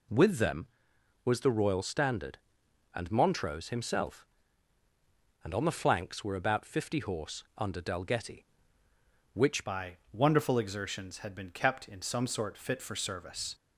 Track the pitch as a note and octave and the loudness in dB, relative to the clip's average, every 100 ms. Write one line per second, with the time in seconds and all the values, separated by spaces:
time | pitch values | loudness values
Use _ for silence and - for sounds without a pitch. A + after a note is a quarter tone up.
0 | _ G#2+ G#3+ D3 F#2+ D2 - _ _ _ | _ 6 6 6 0 0 -10 _ _ _
1 | _ _ - B2 C#3 A2 G2+ F#2 - - | _ _ 0 2 2 4 4 2 -2 0
2 | C#3 A2+ C#2 - _ _ _ _ _ - | 0 0 -6 -12 _ _ _ _ _ -8
3 | E2 A2 E3+ F3 F2 D2+ - A#2+ - - | -2 2 4 2 -4 -6 -6 -6 -2 -2
4 | - - _ _ _ _ _ _ _ _ | -2 -8 _ _ _ _ _ _ _ _
5 | _ _ _ _ - F#2+ D#3+ - D3+ G2 | _ _ _ _ -6 0 0 2 2 2
6 | F2+ - G#2 F#2+ G2+ G#2+ - D#3 - D#3 | 0 -8 -6 -2 0 0 0 -6 -4 -4
7 | - E2+ D2+ - _ - G#2 F2+ F2 F2+ | -4 -6 -6 -12 _ -6 -4 -4 -4 -4
8 | F#2 A#2 - D2 _ _ _ _ _ _ | -2 -4 -4 -16 _ _ _ _ _ _
9 | _ _ _ F#2 C#3 - - F#2+ F2+ F2+ | _ _ _ 2 2 2 -4 -6 -8 -14
10 | _ G2+ D3 D3+ D3 B2 G2+ G2+ G2 - | _ 4 6 6 4 2 2 -4 -6 -6
11 | F#2 - G#2+ F#2+ F#2+ - C3 B2+ - F#2+ | -10 -10 -10 -10 -12 2 2 2 -12 -10
12 | - A#2+ B2 - G#2 - - B2+ - G#2+ | -4 -2 -2 -2 -4 -6 -4 -4 -4 -6
13 | - F#2 - - - - _ | -4 -6 -8 -10 -10 -10 _